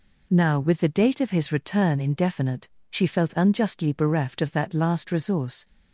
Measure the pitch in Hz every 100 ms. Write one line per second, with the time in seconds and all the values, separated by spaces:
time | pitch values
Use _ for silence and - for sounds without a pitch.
0 | _ _ _ 175 170 143 147 175 160 196
1 | 226 269 254 175 - 147 - 208 185 139
2 | 139 143 180 - 131 127 - - - -
3 | 180 - 165 - 190 202 214 - 156 147
4 | 151 160 131 - 151 156 147 156 165 170
5 | - 170 156 185 127 - - _ _